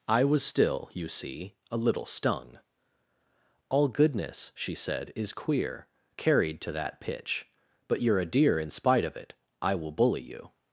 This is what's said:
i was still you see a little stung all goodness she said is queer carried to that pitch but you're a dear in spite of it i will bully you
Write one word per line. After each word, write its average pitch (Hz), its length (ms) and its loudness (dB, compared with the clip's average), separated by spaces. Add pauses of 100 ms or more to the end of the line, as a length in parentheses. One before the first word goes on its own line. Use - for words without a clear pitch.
i 117 160 4
was 143 200 2
still 78 500 2
you 85 160 -4
see 76 460 -8 (160)
a 123 60 -4
little 113 280 0
stung 62 540 -4 (1080)
all 143 200 4
goodness 120 680 0
she - 180 -6
said 67 420 -4
is 107 180 -4
queer 80 540 -4 (300)
carried 90 440 2
to 85 100 -6
that 76 300 -6
pitch - 460 -6 (400)
but 113 140 0
you're 110 180 4
a 90 60 0
dear 107 340 4
in 78 120 -4
spite 127 340 2
of 78 120 -6
it - 180 -14 (260)
i 98 140 0
will 80 160 -4
bully 92 300 2
you 60 300 -14 (220)